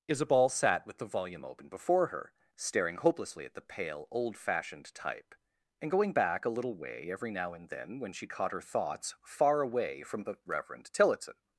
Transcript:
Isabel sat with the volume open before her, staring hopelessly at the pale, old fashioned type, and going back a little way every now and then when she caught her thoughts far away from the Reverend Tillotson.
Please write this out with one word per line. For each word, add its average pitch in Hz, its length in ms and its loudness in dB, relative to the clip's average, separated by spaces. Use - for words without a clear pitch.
Isabel 131 420 6
sat - 360 4
with 107 120 -14
the 123 80 -6
volume 90 400 -4
open - 240 -14
before 175 380 4
her, - 260 -8
staring 87 420 0
hopelessly 101 480 0
at - 80 -14
the - 80 -12
pale, 78 500 -8
old 120 260 -2
fashioned 80 560 -4
type, - 420 -8
and 156 120 -4
going 190 240 2
back 92 320 2
a 120 40 4
little 120 240 -2
way 69 360 -8
every 107 220 -4
now 90 220 -2
and 87 160 -14
then 90 300 -8
when 104 120 -6
she 101 160 -8
caught - 240 -2
her 92 100 -4
thoughts - 640 -4
far 147 380 4
away 113 420 -2
from 104 200 -6
the 104 120 -6
Reverend 73 460 -6
Tillotson. - 440 4